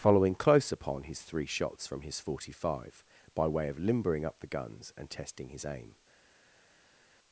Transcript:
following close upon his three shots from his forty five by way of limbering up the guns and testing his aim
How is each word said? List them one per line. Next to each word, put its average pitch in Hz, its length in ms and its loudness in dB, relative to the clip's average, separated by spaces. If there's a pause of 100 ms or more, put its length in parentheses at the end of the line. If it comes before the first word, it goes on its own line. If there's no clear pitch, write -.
following 98 320 8
close 147 380 6
upon 69 320 -6
his 73 180 -10
three 78 240 -4
shots - 400 -4
from 69 160 -8
his 73 220 -10
forty - 300 -8
five - 520 -6 (300)
by 80 140 2
way 78 200 0
of 71 100 -6
limbering 92 460 0
up - 160 -6
the 76 80 -14
guns 57 480 -10
and 71 140 -12
testing 71 400 -12
his 71 160 -12
aim 60 340 -10 (1300)